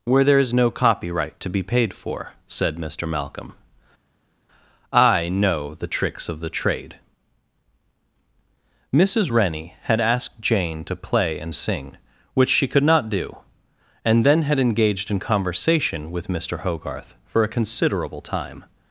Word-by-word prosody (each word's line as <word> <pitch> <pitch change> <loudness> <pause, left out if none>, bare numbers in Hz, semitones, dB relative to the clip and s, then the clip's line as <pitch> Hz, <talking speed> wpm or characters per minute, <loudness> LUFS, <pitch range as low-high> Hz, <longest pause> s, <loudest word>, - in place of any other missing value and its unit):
"Where 130 +3 +5
there 140 0 +6
is 130 -3 +2
no 120 -1 +3
copyright 105 -9 0
to - - -3
be 95 +1 -1
paid 115 +2 0
for," - - -8
said 80 - -2
Mister 80 0 -5
Malcolm; 75 -4 -6 1.4
"I 85 - +5
know 90 -6 0
the - - -7
tricks - - -2
of 85 -2 -5
the 80 +1 -6
trade." - - -3 1.9
Missus 185 - +4
Rennie 90 -7 0
had 115 0 +2
asked 115 0 0
Jane 85 -9 0
to - - -5
play 80 - -1
and 80 0 -4
sing, 70 0 -2 0.4
which 130 0 +4
she 135 - +4
could 140 +1 +3
not 160 -6 +4
do, 100 -4 -4 0.7
and 115 +2 +4
then 150 +3 +6
had 150 -2 +1
engaged 110 -5 +1
in 100 -2 -1
conversation 95 - 0
with 85 -1 -6
Mister 85 -1 -3
Hogarth 85 -6 -6
for 115 - +1
a 110 - -4
considerable 115 -3 0
time. - - -7
105 Hz, 145 wpm, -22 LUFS, 85-125 Hz, 1.9 s, there